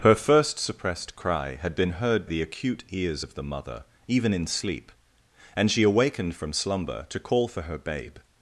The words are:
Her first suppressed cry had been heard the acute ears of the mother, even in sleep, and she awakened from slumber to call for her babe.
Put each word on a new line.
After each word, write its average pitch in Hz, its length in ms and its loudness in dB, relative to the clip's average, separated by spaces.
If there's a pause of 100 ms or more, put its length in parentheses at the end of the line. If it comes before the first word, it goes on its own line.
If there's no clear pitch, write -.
Her 110 140 10
first 147 420 4
suppressed - 580 -6
cry 69 460 -4
had 85 140 -4
been 90 160 2
heard 107 340 0
the 80 160 -2
acute 120 480 -4
ears 85 340 -4
of 76 140 -12
the 76 80 -8
mother, 69 400 -8 (240)
even 117 260 2
in 85 140 0
sleep, - 460 -6 (640)
and 107 120 4
she 117 140 2
awakened 101 540 2
from 76 160 -6
slumber 82 560 -4
to - 100 -8
call 120 300 0
for 90 140 -8
her 80 160 -8
babe. 73 400 -8 (240)